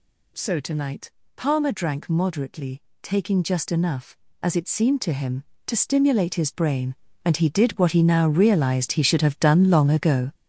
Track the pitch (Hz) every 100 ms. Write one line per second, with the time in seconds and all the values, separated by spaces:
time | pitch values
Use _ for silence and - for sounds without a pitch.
0 | _ _ _ - - 165 139 151 139 143
1 | - _ _ - 269 302 294 - 165 143
2 | - 165 185 156 135 - 135 131 _ _
3 | - 202 - 190 170 180 - 165 175 131
4 | - _ - _ 175 175 175 - 233 277
5 | - 135 131 131 - - - 226 - 277
6 | 277 233 180 - 151 - 160 135 127 -
7 | - - 175 160 160 190 226 - 175 170
8 | 170 165 160 151 220 190 131 131 123 -
9 | 139 156 151 - 151 160 190 170 143 151
10 | 165 135 127 -